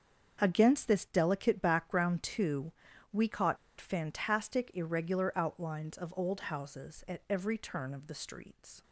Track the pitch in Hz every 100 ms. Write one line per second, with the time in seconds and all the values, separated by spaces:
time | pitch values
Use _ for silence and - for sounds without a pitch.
0 | _ _ _ - 196 175 226 285 - 202
1 | - 180 165 196 - 190 202 165 - 185
2 | 175 175 - - 175 143 156 _ - -
3 | - 202 220 - 180 - _ - - 180
4 | 156 - - 214 - 254 247 180 165 165
5 | 165 185 185 190 165 - 165 156 156 -
6 | 170 185 180 196 - 151 139 131 139 -
7 | - 170 - 196 196 226 - 160 131 139
8 | 147 156 - - - - - - _